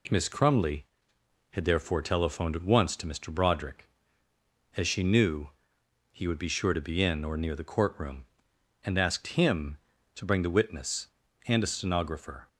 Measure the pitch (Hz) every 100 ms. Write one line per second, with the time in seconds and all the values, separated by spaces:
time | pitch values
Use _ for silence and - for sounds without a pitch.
0 | - 95 - - 143 131 80 71 - _
1 | _ _ _ _ _ - 87 82 - 85
2 | - 90 85 - 85 80 90 117 90 -
3 | 82 76 - 80 90 85 71 - _ _
4 | _ _ _ _ _ _ _ - 90 -
5 | 92 113 101 76 73 _ _ _ _ _
6 | _ - 87 80 85 - 98 82 73 82
7 | 95 78 76 78 82 76 80 - 101 -
8 | 73 67 - _ _ _ _ _ - 92
9 | 90 - - - 170 85 73 76 _ _
10 | _ - 95 95 87 92 - 73 69 -
11 | - _ _ _ - 113 101 - 95 87
12 | 82 78 - 76 -